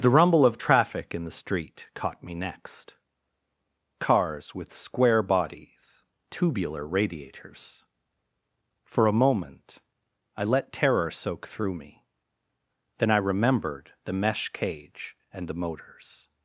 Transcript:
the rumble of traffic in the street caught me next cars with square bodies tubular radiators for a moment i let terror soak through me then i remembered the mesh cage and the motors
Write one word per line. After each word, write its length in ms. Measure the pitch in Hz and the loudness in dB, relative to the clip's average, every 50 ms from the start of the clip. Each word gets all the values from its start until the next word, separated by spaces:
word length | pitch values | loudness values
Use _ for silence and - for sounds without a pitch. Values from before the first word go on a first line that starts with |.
the 80 | 120 127 | 6 6
rumble 380 | 123 151 170 180 170 156 135 | 6 6 6 6 6 6 6
of 120 | 120 110 | 4 4
traffic 560 | - - - 139 123 110 - - 85 78 _ | 0 2 4 4 4 4 0 -4 -10 -8 _
in 120 | - 85 85 | -8 -8 -6
the 80 | 82 | -8
street 560 | - - - - 101 87 80 78 _ - - _ _ | -10 -12 -6 -4 -4 -4 -4 -6 _ -20 -20 _ _
caught 280 | - - 87 - _ | -6 -6 -6 -6 _
me 120 | - 87 87 | -14 -10 -8
next 640 | 85 92 92 87 - _ - - - - - _ _ _ _ _ _ _ _ _ _ _ _ _ _ _ _ _ _ _ _ _ _ | -6 -6 -8 -8 -12 _ -18 -16 -16 -18 -20 _ _ _ _ _ _ _ _ _ _ _ _ _ _ _ _ _ _ _ _ _ _
cars 560 | - - 127 104 90 82 78 73 - - - | 2 2 4 4 4 0 -6 -10 -12 -12 -10
with 200 | 92 85 - - | -10 -10 -10 -12
square 480 | - - - - 127 127 120 113 113 | -14 -14 -10 0 2 4 4 4 2
bodies 800 | 101 92 95 92 85 76 73 76 78 _ _ _ - - - - _ _ _ _ _ _ | 2 2 2 2 2 -2 -8 -16 -18 _ _ _ -20 -20 -20 -20 _ _ _ _ _ _
tubular 560 | - - 180 170 127 104 87 76 78 76 73 | -4 -2 -2 0 0 -2 -4 -4 -4 -6 -6
radiators 1000 | 76 85 98 107 90 85 76 69 67 - - - - - - - - - - _ _ _ _ _ _ _ _ _ _ _ _ _ _ _ _ _ _ _ _ _ | -2 0 0 0 0 -4 -10 -14 -16 -18 -20 -20 -20 -20 -18 -18 -18 -20 -20 _ _ _ _ _ _ _ _ _ _ _ _ _ _ _ _ _ _ _ _ _
for 220 | _ - - 113 | _ 2 4 4
a 80 | 107 104 | 4 4
moment 640 | 113 127 139 127 101 82 71 69 - _ _ - - _ _ _ _ _ _ _ _ _ _ _ | 4 4 4 4 0 -2 -8 -14 -20 _ _ -20 -20 _ _ _ _ _ _ _ _ _ _ _
i 80 | - 104 | -4 -2
let 300 | 104 123 139 - _ - | 0 0 0 0 _ -4
terror 360 | - 151 139 127 98 85 80 | 0 0 2 2 2 0 -2
soak 380 | - - - 101 87 - - - | -6 -6 -6 -6 -6 -8 -12 -16
through 280 | - - 110 98 92 | -8 -6 -4 -4 -4
me 280 | 82 71 73 - _ _ _ _ _ _ _ _ _ _ _ _ _ _ _ _ _ _ _ _ _ | -6 -10 -16 -20 _ _ _ _ _ _ _ _ _ _ _ _ _ _ _ _ _ _ _ _ _
then 120 | 117 107 | 2 2
i 60 | 110 | 4
remembered 760 | 107 98 98 95 98 110 127 135 107 82 80 71 69 _ - _ _ _ | 2 2 0 0 2 2 2 2 0 -2 -4 -8 -8 _ -20 _ _ _
the 80 | - | -6
mesh 380 | 95 95 101 110 110 - - - | -4 0 0 -2 -2 -4 -8 -10
cage 680 | - - - 98 82 76 73 - _ - - - - _ _ _ | -6 -6 -6 -6 -6 -8 -14 -20 _ -18 -18 -18 -20 _ _ _
and 160 | - 95 90 80 | -12 -10 -8 -8
the 60 | 80 | -6
motors 760 | 85 90 82 80 76 - - - - - - - - _ _ _ _ | -6 -6 -6 -8 -10 -14 -20 -20 -20 -20 -20 -20 -20 _ _ _ _